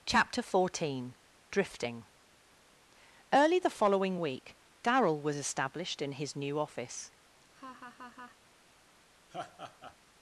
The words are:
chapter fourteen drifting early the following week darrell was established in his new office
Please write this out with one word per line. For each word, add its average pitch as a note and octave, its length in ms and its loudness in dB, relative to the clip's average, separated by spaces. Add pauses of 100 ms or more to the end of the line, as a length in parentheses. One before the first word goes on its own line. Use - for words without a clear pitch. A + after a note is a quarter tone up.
chapter - 340 2
fourteen C#3+ 720 0 (360)
drifting A#2+ 540 -4 (1300)
early D#4 280 6
the F4 100 2
following F#3+ 500 2
week C#3+ 380 -6 (260)
darrell A3 380 4
was D3 160 0
established D3 680 -4
in C#3+ 120 -4
his C#3 200 -6
new C#3+ 240 -4
office - 540 -6 (3000)